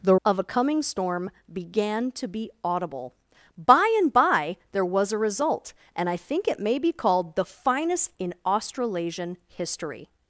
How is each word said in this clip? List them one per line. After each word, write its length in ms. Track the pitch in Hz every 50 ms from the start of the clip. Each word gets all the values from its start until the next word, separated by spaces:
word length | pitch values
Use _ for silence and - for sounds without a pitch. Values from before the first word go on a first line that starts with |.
| 196
The 120 | 190 190 185 _
of 140 | 214 196 185
a 60 | 185
coming 380 | - - 247 254 285 302 311
storm 480 | 285 - - 202 185 180 175 175 180 202 _ _ _ -
began 600 | 165 190 175 170 175 214 208 208 214 220 247 254
to 160 | 247 - 269 196
be 220 | 175 220 226 - _ _ -
audible. 500 | 175 175 180 180 156 139 131 127 123 _ _ _ _ _ _ _ _ _
By 380 | - 160 - 254 311 392 453 453 440
and 140 | 381 277
by 440 | - 247 285 359 277 165 147 156 190 _ _ _
there 120 | - 196 185
was 280 | 175 185 196 202 196
a 60 | 220 208
result; 540 | 220 214 196 196 285 320 214 - _ - - _ _ _ _
and 160 | - 175 175
I 60 | 175
think 320 | 175 - - 277 349 - -
it 120 | - -
may 180 | 196 208 247 277
be 140 | 285 330
called 440 | - - - 208 185 185 180 165 -
the 80 | - 175
finest 680 | - - - _ 269 247 277 320 339 359 339 - - _ _
in 160 | 185 175 170 _ _
Australasian 920 | 185 196 220 - - - 269 247 233 190 170 170 170 170 180 175 175 175 _ _ _
history. 600 | - - 175 160 - - 175 151 127 - 151 _ _ _ _